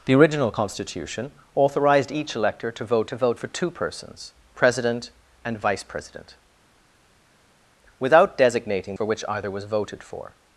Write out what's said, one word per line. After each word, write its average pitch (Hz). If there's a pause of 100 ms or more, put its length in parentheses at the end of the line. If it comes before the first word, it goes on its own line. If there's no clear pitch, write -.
The 131
original 147
Constitution 104 (260)
authorized 143
each 151
elector 110
to 117
vote 110
to 123
vote 120
for -
two 175
persons - (160)
President 120 (340)
and 117
Vice 104
President, - (1600)
without 156
designating 107
for 107
which 107
either 104
was 98
voted 104
for. - (220)